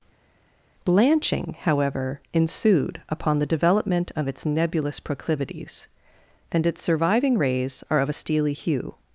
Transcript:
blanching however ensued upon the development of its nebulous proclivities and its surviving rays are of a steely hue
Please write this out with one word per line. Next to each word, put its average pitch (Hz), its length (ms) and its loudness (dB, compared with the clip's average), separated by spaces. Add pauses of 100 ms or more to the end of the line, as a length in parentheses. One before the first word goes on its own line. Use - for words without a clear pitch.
(840)
blanching 202 760 2
however 139 600 -2 (120)
ensued 165 760 2
upon 151 300 0
the 147 80 2
development 175 680 0
of 151 100 -2
its 131 180 -8
nebulous 156 540 0
proclivities - 880 -6 (640)
and 165 160 2
its 170 160 0
surviving 202 560 2
rays 131 540 0
are 151 100 2
of 135 80 0
a 151 60 -2
steely 151 400 0
hue 147 440 -2 (200)